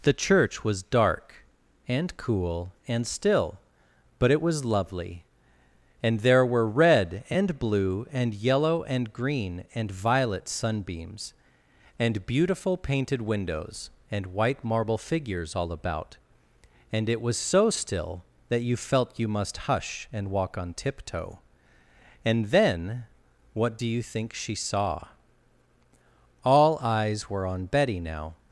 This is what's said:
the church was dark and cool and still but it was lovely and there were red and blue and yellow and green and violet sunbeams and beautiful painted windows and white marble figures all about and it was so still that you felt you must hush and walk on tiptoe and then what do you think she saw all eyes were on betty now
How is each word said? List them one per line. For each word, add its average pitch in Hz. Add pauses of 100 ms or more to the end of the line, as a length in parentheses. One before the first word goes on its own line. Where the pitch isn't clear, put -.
the 143
church -
was 101
dark 107 (520)
and 147
cool 87 (140)
and 117
still 123 (580)
but 127
it 151
was 156
lovely 92 (760)
and 113
there 127
were 120
red 110
and 180
blue 101
and 123
yellow 139
and 123
green 113 (120)
and 110
violet 110
sunbeams 104 (640)
and 113
beautiful 175
painted 135
windows 95 (180)
and 92
white 113
marble 113
figures 104
all 87
about 80 (720)
and 110
it 117
was 117
so 208
still 87 (240)
that 120
you 120
felt -
you 113
must 104
hush -
and 101
walk 95
on 87
tiptoe 92 (840)
and 113
then 117 (480)
what 113
do 117
you 117
think 113
she -
saw 101 (1400)
all 147
eyes 107
were 95
on 92
betty 127
now 80 (160)